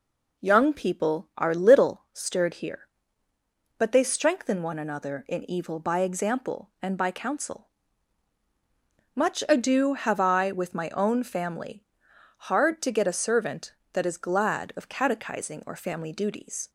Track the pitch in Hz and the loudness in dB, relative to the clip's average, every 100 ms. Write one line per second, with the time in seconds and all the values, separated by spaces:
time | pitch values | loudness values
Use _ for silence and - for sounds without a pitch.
0 | _ _ _ _ 185 208 294 294 190 175 | _ _ _ _ 4 6 6 2 -2 0
1 | 156 156 - - 165 165 190 277 160 - | 0 -2 -6 -4 -2 4 8 10 8 0
2 | _ - - 185 175 - - - - _ | _ -12 -6 0 -2 -2 -10 -12 -18 _
3 | _ _ _ _ _ _ _ _ 220 254 | _ _ _ _ _ _ _ _ 2 4
4 | 247 - 302 370 - 190 165 156 151 147 | 2 2 0 0 -4 -4 -4 -6 -6 -6
5 | 143 139 - 175 - 175 170 160 170 175 | -6 -8 -6 -8 -4 -6 -6 -6 -2 0
6 | 185 185 202 254 - - - _ 185 190 | 0 0 -2 -2 -4 -8 -10 _ -6 -2
7 | 185 - 240 294 - - _ _ _ _ | -2 -2 -8 -6 -8 -12 _ _ _ _
8 | _ _ _ _ _ _ _ _ _ _ | _ _ _ _ _ _ _ _ _ _
9 | _ - 339 - - 294 262 262 277 269 | _ -2 -2 0 2 2 4 2 2 0
10 | 233 208 185 185 196 185 180 180 165 - | -2 2 4 2 0 -2 -6 -6 -6 -2
11 | 202 247 240 180 175 170 - 208 _ _ | 0 0 -2 -6 -6 -8 -12 -14 _ _
12 | _ _ - _ - 190 311 320 262 220 | _ _ -20 _ -2 2 2 0 -2 0
13 | 190 170 - 233 156 151 - _ _ 190 | 0 -2 0 0 -2 -10 -14 _ _ -4
14 | 175 170 - 190 208 156 - - - - | -4 -4 -2 0 2 -2 -6 -12 -12 -2
15 | 269 220 - 127 - 156 - 165 185 165 | -2 -2 -6 -10 -10 -12 -12 -10 -8 -6
16 | 160 165 208 202 - - - | -8 -4 -4 -4 -12 -12 -10